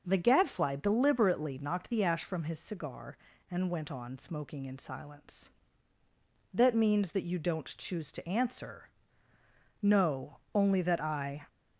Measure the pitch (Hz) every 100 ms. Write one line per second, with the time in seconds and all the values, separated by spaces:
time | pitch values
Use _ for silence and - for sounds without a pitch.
0 | 180 185 233 285 359 - 143 143 202 226
1 | 277 247 202 156 151 131 143 180 - 226
2 | 185 160 - 175 156 160 - 190 139 120
3 | 120 - - _ _ 175 185 170 151 135
4 | 120 131 - 151 147 143 135 131 - 135
5 | 143 147 - - - _ _ _ _ _
6 | _ _ _ _ _ 185 254 226 220 208
7 | 185 202 170 180 160 160 - - - 170
8 | 151 - 165 202 247 - 120 95 - _
9 | _ _ _ _ _ _ _ _ 202 208
10 | 175 135 139 - _ 208 202 190 170 170
11 | 156 151 139 143 - _ _